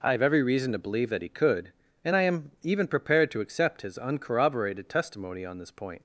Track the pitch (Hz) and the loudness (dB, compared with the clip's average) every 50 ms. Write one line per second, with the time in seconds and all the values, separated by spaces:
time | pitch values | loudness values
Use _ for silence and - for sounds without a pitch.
0 | - 131 131 113 127 143 151 151 127 123 131 135 131 127 110 95 - 101 104 113 | 2 0 2 2 2 4 4 4 4 4 2 2 2 0 -2 -2 -4 -2 -2 -2
1 | 123 110 110 90 85 87 _ - 151 147 107 87 85 - _ _ _ _ _ _ | 0 0 -2 -6 -6 -8 _ 2 4 4 4 2 -2 -10 _ _ _ _ _ _
2 | _ 160 185 190 185 180 175 165 147 147 _ _ - 160 202 202 190 - - 143 | _ 0 2 4 4 2 2 0 -4 -10 _ _ -2 -2 0 0 0 0 -2 -2
3 | - - 151 160 156 - - 113 104 - - - 170 156 - - - 98 90 - | 2 4 4 4 4 4 0 -6 -6 -4 0 0 0 0 0 -4 -10 -10 -8 -8
4 | 120 127 147 139 - - 120 117 135 151 135 120 104 101 98 101 92 _ - 160 | -6 -4 -4 -6 -4 -2 2 2 2 2 2 0 -2 -2 -4 -6 -10 _ -4 -4
5 | 165 - - 104 95 92 92 92 92 90 90 90 85 - _ - 104 95 87 - | -4 -4 -10 -10 -10 -8 -8 -8 -8 -8 -10 -10 -12 -14 _ -12 -12 -12 -10 -12